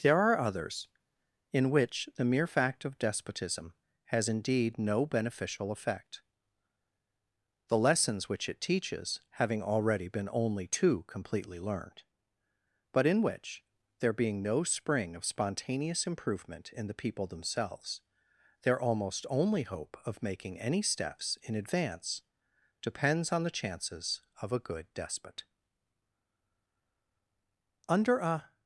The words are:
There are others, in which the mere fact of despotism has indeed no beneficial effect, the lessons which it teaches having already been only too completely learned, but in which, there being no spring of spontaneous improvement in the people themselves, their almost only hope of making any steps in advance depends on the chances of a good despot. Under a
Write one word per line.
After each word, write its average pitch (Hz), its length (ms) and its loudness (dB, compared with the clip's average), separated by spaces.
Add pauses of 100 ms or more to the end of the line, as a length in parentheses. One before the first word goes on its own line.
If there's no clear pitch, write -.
There 147 160 8
are 214 220 4
others, 98 480 -2 (640)
in 131 160 4
which 135 460 2
the 123 100 0
mere 131 220 4
fact 131 400 0
of 135 140 -6
despotism 87 720 -4 (320)
has 113 240 0
indeed 113 500 0
no 107 260 2
beneficial 110 680 -2
effect, - 500 -6 (1500)
the 117 100 4
lessons 113 520 2
which - 180 -4
it - 140 -6
teaches - 680 -4
having 110 300 0
already 107 460 2
been 101 240 -4
only 107 360 0
too 131 400 2
completely 90 520 -4
learned, 92 440 -6 (920)
but 131 140 4
in 202 160 4
which, - 420 -4 (340)
there 117 140 2
being 107 300 2
no 113 200 2
spring 117 520 0
of 85 100 -10
spontaneous 131 800 -2
improvement 98 680 -4
in 117 120 -6
the 101 80 -6
people 104 320 -4
themselves, - 800 -6 (580)
their 127 180 4
almost 107 520 0
only 165 320 2
hope 82 420 -8
of - 160 -4
making 95 380 -4
any 147 240 0
steps - 580 -4
in 113 140 -4
advance 107 680 -2 (640)
depends 151 480 2
on 170 100 2
the 165 100 0
chances - 680 -6 (220)
of 107 100 -2
a 123 60 0
good 80 340 -6
despot. - 500 -8 (2500)
Under 220 300 4
a 165 300 -2 (160)